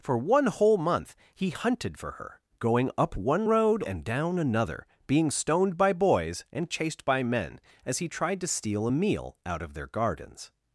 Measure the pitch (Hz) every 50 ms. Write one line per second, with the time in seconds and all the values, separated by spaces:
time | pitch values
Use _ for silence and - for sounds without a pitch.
0 | _ - 131 117 123 175 247 294 285 220 - - 208 214 220 190 151 170 170 98
1 | - - - _ _ _ _ - 190 185 - - - 233 254 - - 95 76 -
2 | - 73 - - - - - _ _ _ _ _ - 113 117 120 127 127 - -
3 | 147 - - 107 92 120 151 190 220 214 220 220 220 220 220 220 - - 98 82
4 | 71 - 117 135 156 170 180 180 160 131 107 113 113 110 69 - - _ _ _
5 | _ - 131 156 165 147 - - - - 151 175 190 202 170 170 196 196 196 170
6 | 196 185 135 92 80 80 87 - - _ - 143 170 - - - 160 160 - -
7 | _ - 131 131 127 120 123 120 90 67 - - _ - - _ _ - 131 -
8 | - 160 - - 165 165 202 185 185 165 - - - 110 101 104 110 117 127 151
9 | 196 214 135 73 62 65 - _ _ 87 87 78 82 76 71 76 71 - - 107
10 | 117 110 - - - - - - - - _ _ _ _